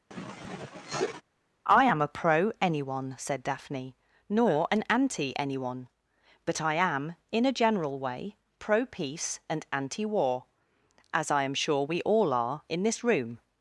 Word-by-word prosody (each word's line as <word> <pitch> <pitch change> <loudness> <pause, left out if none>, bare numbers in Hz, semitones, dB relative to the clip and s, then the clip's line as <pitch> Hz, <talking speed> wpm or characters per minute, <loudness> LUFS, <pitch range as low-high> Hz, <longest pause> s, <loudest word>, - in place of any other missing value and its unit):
'I - - +9
am 200 -12 +4
a 150 - +3
pro 165 +7 +2
anyone,' 135 -7 -2
said 135 -3 -4
Daphne, 130 -2 -7 0.3
'nor 205 -7 +3
an 210 +1 +2
anti 210 - +1
anyone. 130 -3 -5 0.6
But 165 -1 -2
I 155 0 +1
am, 165 -2 0 0.2
in 230 +3 +3
a 270 - +5
general 210 - +1
way, 135 - -7 0.2
pro 215 +4 +2
peace 160 - -5
and 160 -1 -4
anti 140 +10 -3
war, 130 -13 0 0.7
as 160 -1 +1
I 145 -2 +3
am 135 0 -3
sure 140 +1 +2
we 170 +4 -2
all 210 - +3
are 125 +5 -1
in 165 +3 -2
this 225 +1 0
room.' 120 - 0
155 Hz, 145 wpm, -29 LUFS, 135-205 Hz, 0.7 s, I